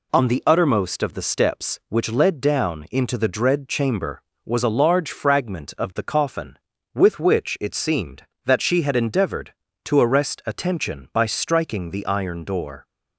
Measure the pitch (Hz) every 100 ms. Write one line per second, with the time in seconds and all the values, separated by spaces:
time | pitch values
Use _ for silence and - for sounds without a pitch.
0 | _ 131 127 127 - 165 160 110 92 -
1 | 98 85 - - 101 - - - _ 113
2 | 113 117 180 151 139 143 98 78 76 131
3 | 123 117 104 98 123 143 135 - 139 107
4 | 78 - _ _ - 117 113 113 156 180
5 | 156 - 143 143 120 90 73 - 110 -
6 | - 156 139 - 71 69 _ _ _ 123
7 | 196 - 165 120 - - 104 - - 151
8 | 76 69 _ _ 127 131 - 180 147 123
9 | 117 175 190 82 69 _ _ _ - 147
10 | 120 139 143 - - - 175 180 - 73
11 | 67 113 113 - - 165 165 101 87 95
12 | - 101 92 85 80 92 73 71 _ _
13 | _